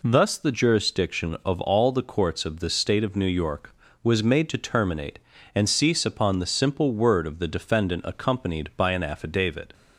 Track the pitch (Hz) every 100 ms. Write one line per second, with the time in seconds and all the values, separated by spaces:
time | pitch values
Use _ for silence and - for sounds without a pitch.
0 | 123 135 202 - 151 120 120 110 - -
1 | 87 - 85 - - 87 - 101 127 131
2 | 123 - 90 - - 78 85 - - 104
3 | 107 95 95 90 80 71 - _ _ _
4 | 117 113 110 139 160 - - 117 98 78
5 | 71 - _ - - 98 104 - 151 165
6 | 110 - 104 95 90 - 139 143 147 107
7 | 117 95 78 78 85 90 - 113 95 87
8 | - - - 127 87 80 76 - 92 92
9 | 76 76 78 95 92 - - - _